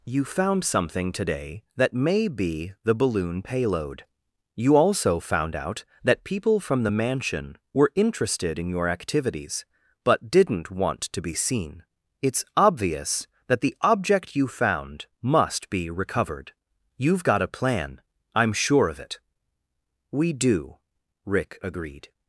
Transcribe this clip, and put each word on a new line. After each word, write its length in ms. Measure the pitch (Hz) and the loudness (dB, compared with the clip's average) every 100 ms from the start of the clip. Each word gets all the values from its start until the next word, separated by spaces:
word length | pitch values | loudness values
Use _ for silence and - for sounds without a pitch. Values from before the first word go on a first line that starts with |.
"You 220 | - 135 | -2 -4
found 380 | 135 - 190 196 | -2 0 2 0
something 480 | - 104 82 92 92 | 0 0 0 -2 -4
today 520 | 87 85 73 71 82 _ | -2 -2 -2 -6 -14 _
that 180 | - 127 | 0 0
may 340 | 123 147 208 220 | 2 2 2 0
be 460 | 110 87 78 87 - | -2 -2 -2 -8 -4
the 120 | 107 | -2
balloon 480 | 113 131 107 87 87 | 2 2 2 0 -4
payload. 600 | - 127 120 85 73 67 - _ _ _ _ | -4 -2 0 -2 -4 -12 -18 _ _ _ _
You 200 | - 123 | -2 4
also 440 | 147 180 202 101 85 | 6 6 2 0 0
found 360 | - 87 80 | 0 -2 -2
out 300 | 78 71 107 - _ | -4 -6 -8 -12 _
that 200 | - 117 | 0 0
people 360 | - 196 220 214 | 0 -2 2 0
from 220 | - 131 | 2 0
the 100 | 107 | 2
mansion 680 | 104 117 131 - 80 71 69 _ | 0 0 -2 -4 -6 -8 -16 _
were 180 | 131 143 - | 2 4 4
interested 640 | 226 - 113 - 87 80 | 0 0 -4 -2 -2 -2
in 120 | 87 | -2
your 180 | 90 87 | 0 0
activities, 800 | 87 - 147 127 80 73 - - _ _ _ - | -2 -2 -2 0 -6 -10 -12 -12 _ _ _ 2
but 240 | 113 113 | 2 4
didn't 420 | 180 185 95 80 | 4 4 0 -4
want 300 | 92 92 69 | -2 -2 -2
to 180 | - - | -8 -6
be 140 | 85 | -6
seen. 500 | 80 - 123 78 80 _ _ _ _ | -4 -2 -2 -4 -12 _ _ _ _
It's 240 | 135 - - - | -2 -2 -2 4
obvious 720 | 208 147 95 73 71 - - _ - | 4 4 -2 -2 -4 -6 -8 _ -2
that 120 | 123 | 0
the 160 | 139 - | 0 0
object 540 | 196 220 175 196 - 143 | 0 2 2 0 0 -2
you 120 | 135 | -2
found 600 | - 113 82 69 73 - _ | 0 0 0 -6 -16 -18 _
must 480 | 120 151 90 - - | 2 2 2 -4 -4
be 200 | 95 82 | -4 -4
recovered. 640 | 85 95 123 95 71 - _ _ _ _ - | -4 -4 -2 -2 -6 -14 _ _ _ _ -2
You've 280 | 139 190 | 0 2
got 180 | 156 104 | 2 2
a 60 | 92 | 0
plan. 520 | - 131 110 71 65 _ _ _ | -2 -2 0 -4 -10 _ _ _
I'm 200 | 110 113 | 0 0
sure 340 | 104 - 143 92 | 0 2 4 4
of 120 | 76 | -2
it." 200 | - - _ _ _ _ _ _ _ _ _ | -14 -16 _ _ _ _ _ _ _ _ _
"We 200 | 131 170 | -2 -2
do," 460 | 135 127 92 67 - _ _ _ _ - | 2 2 2 -2 -18 _ _ _ _ -2
Rick 320 | 98 76 - | -2 -2 -10
agreed. 480 | 98 87 78 71 - _ | -10 -8 -10 -12 -20 _